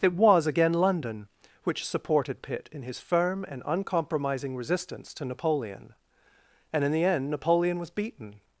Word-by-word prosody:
It 185 -2 +5
was, 185 -4 +7
again, 165 +2 +4
London 160 - +1 0.4
which - - -2
supported - - 0
Pitt - - -7
in 150 -2 -10
his 125 -1 -8
firm 180 +2 +1
and 135 -3 -9
uncompromising 150 -6 -1
resistance 175 +9 -4
to 150 - -7
Napoleon. 130 - -3 0.8
And 155 -2 +2
in 140 - +2
the 160 +2 +2
end 165 -7 +2
Napoleon 170 +4 +2
was 170 -2 -7
beaten. 110 - -7
160 Hz, 155 wpm, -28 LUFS, 135-175 Hz, 0.8 s, was